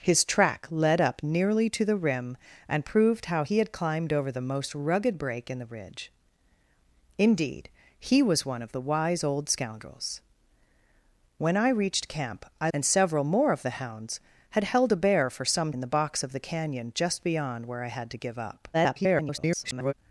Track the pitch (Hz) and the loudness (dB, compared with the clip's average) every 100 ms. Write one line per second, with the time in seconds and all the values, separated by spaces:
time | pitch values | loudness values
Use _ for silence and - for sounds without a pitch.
0 | - 170 - - 180 - - 160 156 170 | 4 2 2 4 4 2 -6 2 4 4
1 | 139 - 151 165 190 214 226 - 208 208 | 2 2 -2 2 2 2 0 0 0 2
2 | 156 127 123 123 - - - 151 - 220 | 0 0 -4 -12 -16 -20 -4 -4 2 4
3 | 220 226 - 170 147 208 214 - 165 156 | 4 2 -2 -2 2 2 0 -2 -2 -2
4 | 165 147 135 127 127 139 139 147 143 185 | 0 0 0 -4 -4 -4 -4 -4 0 2
5 | 240 165 135 120 - 127 117 113 92 - | 0 -2 -6 -6 -8 -10 -8 -12 -12 -14
6 | - _ _ _ _ _ _ _ _ _ | -16 _ _ _ _ _ _ _ _ _
7 | _ - 214 185 143 62 - _ _ _ | _ 2 4 4 0 -6 -16 _ _ _
8 | - 269 254 151 135 120 117 131 131 151 | 2 4 4 2 0 -8 -6 -6 -2 0
9 | 160 175 147 143 147 - 120 110 78 - | 0 0 0 -2 -2 -4 -4 -8 -16 -12
10 | - - _ _ _ _ _ _ _ _ | -12 -12 _ _ _ _ _ _ _ _
11 | _ _ _ _ 160 190 247 226 196 - | _ _ _ _ 0 2 2 2 0 -2
12 | - 151 127 95 - _ 160 147 131 190 | -6 -6 -6 -8 -16 _ -2 0 2 4
13 | 190 156 143 202 294 151 127 - 127 110 | 4 2 2 2 2 2 -2 -6 -10 -10
14 | 113 - _ _ _ 220 202 247 247 185 | -12 -12 _ _ _ -2 2 2 4 4
15 | 196 190 127 - 131 - 156 127 127 151 | 4 4 2 0 -2 0 0 -2 -2 0
16 | 151 - 135 131 - 165 160 127 117 - | 0 -4 -6 -6 -6 -4 -4 -4 -6 -2
17 | 170 - 180 160 139 117 117 120 123 117 | -2 0 -2 0 -2 -6 -6 -6 -6 -6
18 | 117 117 123 117 110 - - 160 156 131 | -8 -8 -8 -6 -10 -10 -2 2 2 2
19 | 190 170 147 147 160 170 - 127 131 - | 2 2 0 -2 -2 -2 -6 -4 -4 -4
20 | _ | _